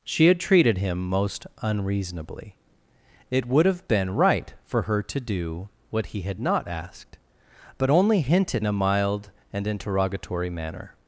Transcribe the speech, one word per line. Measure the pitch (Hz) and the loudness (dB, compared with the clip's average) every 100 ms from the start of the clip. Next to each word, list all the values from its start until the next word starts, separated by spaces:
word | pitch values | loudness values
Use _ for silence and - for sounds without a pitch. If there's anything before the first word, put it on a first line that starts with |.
She | - - | -8 4
had | 160 175 | 4 4
treated | - 185 131 95 | 4 6 6 2
him | 98 90 92 | 0 0 0
most | 95 101 - - - | 0 0 -4 -16 -6
unreasonably. | 110 104 98 101 90 90 78 - 101 _ _ _ _ _ _ _ _ | -2 -2 0 -2 -2 -8 -10 -12 -14 _ _ _ _ _ _ _ _
It | 127 | -2
would | 123 135 175 | 2 4 4
have | 87 - | 0 0
been | 104 95 | 2 2
right | 101 185 107 - - | 2 2 2 -4 -18
for | _ 120 | _ -2
her | 104 107 | 0 -2
to | - 139 | -2 -8
do | 117 98 82 82 98 _ _ | -4 -2 -2 -6 -10 _ _
what | 110 104 | -6 -4
he | 104 | -6
had | 90 95 | -6 -4
not | 139 196 - | -2 -2 -2
asked, | 82 82 - - - _ _ _ - - - | -8 -8 -16 -20 -20 _ _ _ -20 -20 -2
but | 131 | 2
only | 156 208 214 | 4 4 2
hinted | 123 180 190 113 | 2 2 2 0
a | 107 | 0
mild | 104 98 101 101 104 104 _ _ | 0 2 2 0 -2 -8 _ _
and | 101 101 | -6 -4
interrogatory | 104 107 95 95 95 - 90 90 | -4 -2 0 0 -4 -6 -4 -4
manner. | 87 80 92 - _ | -4 -6 -8 -14 _